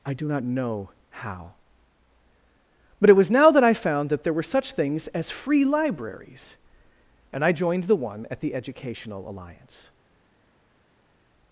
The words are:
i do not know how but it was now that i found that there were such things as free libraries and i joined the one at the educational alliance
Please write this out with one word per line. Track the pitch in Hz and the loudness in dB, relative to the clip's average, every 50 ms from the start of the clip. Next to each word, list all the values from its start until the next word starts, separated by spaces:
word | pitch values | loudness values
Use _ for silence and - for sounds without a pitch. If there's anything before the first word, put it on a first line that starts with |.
| _ | _
i | 139 135 | -8 -6
do | 127 151 | -6 -4
not | 151 147 143 123 | -4 -4 -4 -4
know | 123 123 131 127 120 110 104 98 - _ _ _ _ | -4 -4 -2 -2 -4 -4 -6 -8 -12 _ _ _ _
how | - - 127 110 95 90 85 87 _ _ _ _ _ _ _ _ _ _ _ _ _ _ _ _ _ _ _ _ _ _ _ _ _ _ _ _ _ _ | -18 -12 -10 -10 -10 -12 -14 -20 _ _ _ _ _ _ _ _ _ _ _ _ _ _ _ _ _ _ _ _ _ _ _ _ _ _ _ _ _ _
but | 196 208 | 8 8
it | 196 | 8
was | 190 190 156 | 8 6 4
now | 220 262 302 320 | 4 6 8 8
that | 302 294 247 | 8 8 6
i | 233 220 | 4 2
found | - - 180 147 143 147 139 | 2 0 -2 0 0 0 0
that | 151 135 - | -2 -2 0
there | 175 156 | -2 -2
were | 165 156 | -2 -4
such | - - 269 262 - - | 0 -2 -2 -2 -2 -4
things | - 147 139 147 156 - | -2 -2 -2 -2 -4 -6
as | - - 170 160 - | -6 -6 -6 -6 -6
free | - - - 254 302 285 277 | -10 -10 -2 0 2 2 2
libraries | 269 294 302 320 294 196 135 113 107 - - - - 135 127 - - - _ _ _ _ _ _ _ _ _ _ _ _ _ _ _ - | 2 2 0 0 -2 -4 -6 -8 -12 -12 -14 -18 -20 -18 -18 -18 -18 -18 _ _ _ _ _ _ _ _ _ _ _ _ _ _ _ -6
and | 139 147 | 0 0
i | 175 | 0
joined | 180 143 180 170 175 185 175 | 2 2 0 -2 -2 -2 0
the | 180 220 | 0 0
one | 165 123 107 101 107 113 - | 0 0 -8 -8 -12 -12 -12
at | 127 - | -10 -6
the | - 147 - | -6 -6 -6
educational | 131 110 135 123 - - 127 113 - - 113 104 98 95 | -6 -8 -10 -14 -10 -10 -10 -10 -10 -12 -12 -12 -12 -12
alliance | 107 101 95 87 87 - - - _ - - - - _ _ _ _ _ _ _ _ _ _ _ _ _ _ _ _ _ _ _ _ _ _ _ _ _ _ _ _ _ _ _ _ | -12 -14 -14 -14 -18 -20 -20 -20 _ -20 -20 -20 -20 _ _ _ _ _ _ _ _ _ _ _ _ _ _ _ _ _ _ _ _ _ _ _ _ _ _ _ _ _ _ _ _